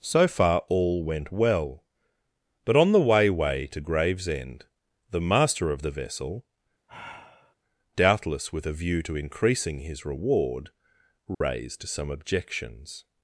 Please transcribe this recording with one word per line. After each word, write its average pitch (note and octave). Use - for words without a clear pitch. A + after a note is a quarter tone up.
So F3
far F2
all F2
went D#2
well, F2+
but A2+
on E3+
the G#3
way G#2+
way C#2+
to -
Gravesend D#2+
the F2
master F#2+
of D2
the D2+
vessel, C#2
doubtless F2+
with D#2+
a D#2
view E2+
to D#2
increasing D2
his D2
reward, D2
raised B1+
some C#2+
objections. C#2+